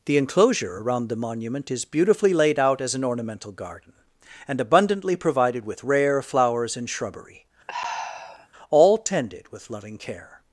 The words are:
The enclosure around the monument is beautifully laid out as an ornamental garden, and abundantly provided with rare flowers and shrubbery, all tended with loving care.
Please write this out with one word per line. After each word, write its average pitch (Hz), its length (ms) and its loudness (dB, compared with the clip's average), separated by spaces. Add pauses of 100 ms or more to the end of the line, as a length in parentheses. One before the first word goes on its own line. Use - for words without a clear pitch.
The 143 120 2
enclosure 139 600 2
around 120 300 -2
the 117 60 -4
monument 113 540 -6
is 123 160 -6
beautifully 196 480 2
laid 156 240 4
out 135 240 2
as 127 140 -4
an 131 80 -4
ornamental 113 480 -6
garden, 90 420 -16 (540)
and 135 120 -4
abundantly 190 560 2
provided 127 480 0
with 104 200 -10
rare 139 400 2
flowers 120 520 0
and 120 140 -10
shrubbery, - 560 -10 (1300)
all 180 260 8
tended 151 560 -6
with - 160 -20
loving 107 280 -12
care. 87 460 -14 (120)